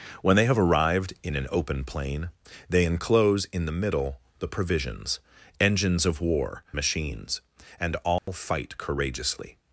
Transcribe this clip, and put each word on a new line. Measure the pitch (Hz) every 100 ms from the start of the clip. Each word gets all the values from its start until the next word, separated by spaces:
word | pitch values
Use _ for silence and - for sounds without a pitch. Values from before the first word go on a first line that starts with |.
| - -
When | 92
they | 98
have | 117 127
arrived | 90 78 80 92 92 -
in | -
an | 71 67
open | 87 76 69
plain | 65 78 69 73 87 _ - - -
they | 90
enclose | 85 87 - 113 104 101
in | 95 90
the | 80
middle | 82 104 78 69 67 _ _
the | -
provisions, | - 87 82 65 50 50 - _ - - _
engines | 101 101 98 87
of | 90 80
war, | 85 78 55 - _ 73
machines, | 73 80 76 55 - - _ _ - -
and | 87 85
all | 87 87 -
fight | 90 - 80 - -
courageously. | - 71 69 64 - - 50 _ _